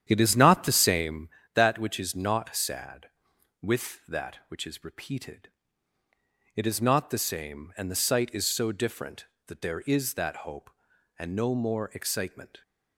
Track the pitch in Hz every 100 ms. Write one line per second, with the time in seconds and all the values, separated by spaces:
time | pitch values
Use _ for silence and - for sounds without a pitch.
0 | _ 107 113 120 147 185 - - - 87
1 | 80 78 78 - _ - 113 113 110 -
2 | 92 92 98 113 117 - - 64 65 67
3 | - _ _ _ _ _ 92 120 - -
4 | - 80 64 - _ 80 - - 80 -
5 | - 135 - - - _ _ _ _ _
6 | _ _ _ _ _ - 110 104 120 143
7 | - 117 - 82 76 71 78 - 92 90
8 | - 123 120 104 - - 113 104 117 -
9 | 69 - - _ - - 85 82 - 143
10 | 131 - 82 - 78 73 - _ _ _
11 | _ _ 85 95 120 123 117 110 104 -
12 | - - 95 - - - _ _ _